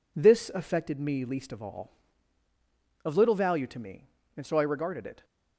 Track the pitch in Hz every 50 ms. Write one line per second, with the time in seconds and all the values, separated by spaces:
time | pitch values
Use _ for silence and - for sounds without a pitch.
0 | _ _ _ 156 147 208 233 226 - - - 185 - - 185 165 - - 151 135
1 | 143 147 143 135 127 117 135 135 131 - 123 101 110 98 90 92 95 - _ _
2 | _ _ _ _ _ _ _ _ _ _ _ _ _ _ _ _ _ _ _ _
3 | _ 160 147 180 226 240 214 185 202 180 175 151 131 - - 127 110 98 90 -
4 | - _ _ _ _ _ _ - 139 - 160 156 147 147 147 135 160 180 180 127
5 | 95 - - - _ _ _ _ _ _ _